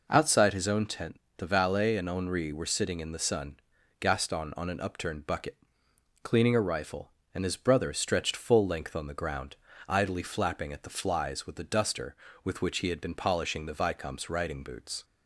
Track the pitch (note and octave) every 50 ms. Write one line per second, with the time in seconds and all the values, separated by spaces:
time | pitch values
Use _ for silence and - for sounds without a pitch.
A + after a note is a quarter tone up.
0 | _ _ - D3 D#3 - - A#2+ G#2+ G2+ F#2+ F#2+ F2+ G#2 G#2 G#2+ G#2+ - - -
1 | F2 D#2+ - - _ _ _ - F#2+ E2 G2 F#2+ F#2 F#2 F#2+ G2+ G#2+ A2+ A2+ G2+
2 | F2+ F2 F2+ F#2 F#2 F2+ F2+ F2 D#2+ D2+ D2+ D#2 E2 - - - G#2+ F#2 F2 E2
3 | D#2+ D#2+ D#2+ E2 - - G2 D#2 C#2+ C#2+ C#2 _ _ _ _ _ _ _ _ _
4 | - F#2+ F#2+ - - - F#2 D#2+ D#2+ D2+ - - E2+ F2+ F2 - - G2+ - -
5 | - F2 D#2 D2+ - - F2 - - - - _ _ _ _ _ _ _ _ _
6 | _ _ _ _ _ - - A2+ A#2 A#2+ A#2+ A#2 G#2 F2 E2 D#2 D2+ - - D2+
7 | - - _ _ _ _ _ F#2 F#2+ F#2 F2+ - _ B2 C3 B2+ F#2+ D2 D2 -
8 | - - - F2+ - - - - - - A#2+ A2 G2+ F#2 F2 D#2+ D2+ - - E2
9 | D2+ C#2+ C#2+ - E2+ D#2 D2 C2+ C2 C2+ - _ _ - - - - - F#2+ G2
10 | G2+ F#2 F#2 F2 D#2 - - - G2+ E2+ D#2+ - D#2+ D2 C#2+ - - - - -
11 | - F#2+ F2 D#2+ D2 C#2 C2+ - - - D#2+ - D2+ - - G#2+ G#2+ - - -
12 | A#1+ C2+ - _ - - - - _ F#2 - - F#2 F2 - - - F2+ E2+ D2+
13 | - E2 E2+ - - G2+ F2+ E2+ D#2 - - D#2+ D#2 D#2 D#2 - F2+ E2+ D#2+ -
14 | - C#2+ C2+ - - - E2 E2+ F2 D#2+ D2 C2+ C2+ - B1 A1+ _ - - -
15 | - _ _ _ _